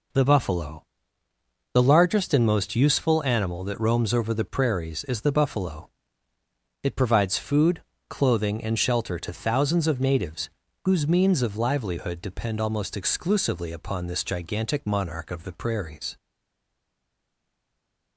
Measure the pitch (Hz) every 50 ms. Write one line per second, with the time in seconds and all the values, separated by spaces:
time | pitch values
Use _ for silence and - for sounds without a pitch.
0 | _ _ _ 135 131 131 147 139 - - 92 85 78 71 76 76 _ _ _ _
1 | _ _ _ _ _ _ _ _ _ _ _ _ _ _ _ 123 123 131 143 165
2 | 175 175 - 208 - - - 127 117 110 107 104 - - - 113 135 147 - -
3 | - 165 160 160 - 135 120 113 98 87 87 87 95 98 104 - 110 110 117 120
4 | 117 101 120 120 110 110 110 104 107 - - - 135 123 107 90 82 82 80 -
5 | - - 127 - - 147 135 151 147 - - 107 92 85 78 76 - _ _ _
6 | _ _ _ _ _ _ _ _ _ _ _ _ _ _ _ _ - 135 - -
7 | 131 110 117 104 101 95 - - - - 143 147 156 170 175 - _ _ _ _
8 | _ _ - - 143 131 120 104 104 104 104 107 - 110 113 107 - - 123 120
9 | 113 - 90 82 - - 90 - - 110 113 131 147 135 165 175 151 160 143 123
10 | 131 135 139 127 98 80 78 - - - _ _ _ _ _ _ _ 185 190 170
11 | 147 147 170 180 185 196 190 135 127 107 98 104 117 123 143 139 117 98 87 82
12 | - 95 87 85 - 98 - - - 117 110 104 110 110 110 107 98 - - 101
13 | - - - - - 170 208 196 - - 98 82 87 80 82 82 - - 101 90
14 | 90 87 87 - - - 95 87 85 - 104 107 113 - 147 139 _ 104 104 101
15 | 95 85 85 76 - - 90 82 - - 82 - - 117 113 107 87 80 76 -
16 | - - - _ _ _ _ _ _ _ _ _ _ _ _ _ _ _ _ _
17 | _ _ _ _ _ _ _ _ _ _ _ _ _ _ _ _ _ _ _ _
18 | _ _ _